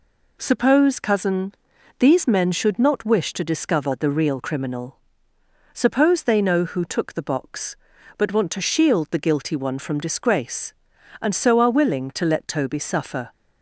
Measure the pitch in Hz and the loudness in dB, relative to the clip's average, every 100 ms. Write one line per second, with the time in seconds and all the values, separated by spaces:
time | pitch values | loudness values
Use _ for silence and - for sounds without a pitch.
0 | _ _ _ _ - 247 254 277 277 254 | _ _ _ _ -2 0 4 4 4 0
1 | - 202 196 185 190 _ _ _ _ _ | -2 0 0 -2 -4 _ _ _ _ _
2 | 254 349 - 196 180 170 214 190 269 - | 4 6 4 2 2 2 -2 2 0 0
3 | 220 214 - - 156 160 - 160 139 131 | 0 0 0 -6 -4 -4 -2 -2 -2 -2
4 | 147 143 151 135 - 147 131 123 123 _ | 0 0 0 -2 -6 -6 -4 -6 -10 _
5 | _ _ _ _ _ _ _ - 240 - | _ _ _ _ _ _ _ 0 0 4
6 | 320 349 - 214 196 175 175 180 175 - | 2 2 2 2 2 0 0 -4 -4 -4
7 | - - 151 131 - - - - _ _ | -4 -8 -4 -6 -6 -14 -14 -16 _ _
8 | - - 202 208 175 196 - - 320 202 | -20 -4 0 0 -2 -4 -4 2 2 2
9 | 151 156 160 151 - 147 135 135 - 147 | 0 -2 0 -2 -2 -4 -4 -6 -4 -4
10 | 160 - 247 185 113 - - _ _ _ | -4 -4 0 0 -2 -12 -14 _ _ _
11 | - - 208 196 254 233 240 247 285 139 | -20 -6 -4 0 2 4 4 2 0 0
12 | 131 - 165 156 - 160 135 147 - 165 | -4 -4 0 -2 -2 -4 -4 -4 -4 -6
13 | - 135 123 _ _ _ | -4 -8 -10 _ _ _